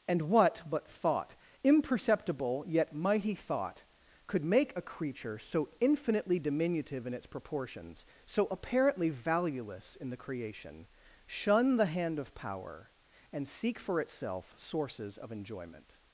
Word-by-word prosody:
And 175 Hz, -2 st, +2 dB
what 220 Hz, +8 st, +6 dB
but -, -, -2 dB
thought, -, -, -1 dB, 0.3 s
imperceptible 215 Hz, -, +3 dB
yet 165 Hz, -1 st, +2 dB
mighty 205 Hz, +6 st, +1 dB
thought, -, -, -5 dB, 0.4 s
could 185 Hz, -6 st, 0 dB
make 255 Hz, -, +4 dB
a 180 Hz, -, -3 dB
creature 130 Hz, -10 st, -6 dB
so 150 Hz, +5 st, -2 dB
infinitely 235 Hz, -9 st, +3 dB
diminutive 150 Hz, -4 st, -1 dB
in 125 Hz, -, -4 dB
its 125 Hz, -, -9 dB
proportions, 125 Hz, -, -8 dB, 0.2 s
so 205 Hz, -2 st, +2 dB
apparently 190 Hz, -2 st, +2 dB
valueless 150 Hz, -4 st, -2 dB
in 135 Hz, -4 st, -8 dB
the 125 Hz, -, -7 dB
creation, 110 Hz, -, -9 dB, 0.4 s
shun 240 Hz, +6 st, +4 dB
the 215 Hz, -2 st, +5 dB
hand 165 Hz, -2 st, -2 dB
of 140 Hz, -4 st, -7 dB
power, 95 Hz, -2 st, -10 dB, 0.4 s
and 140 Hz, -2 st, -5 dB
seek 225 Hz, -, -1 dB
for 175 Hz, -5 st, -1 dB
itself 95 Hz, -10 st, -7 dB
sources 120 Hz, -10 st, -5 dB
of 115 Hz, +1 st, -13 dB
enjoyment? 95 Hz, -5 st, -12 dB
160 Hz, 135 wpm, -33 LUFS, 125-205 Hz, 0.4 s, what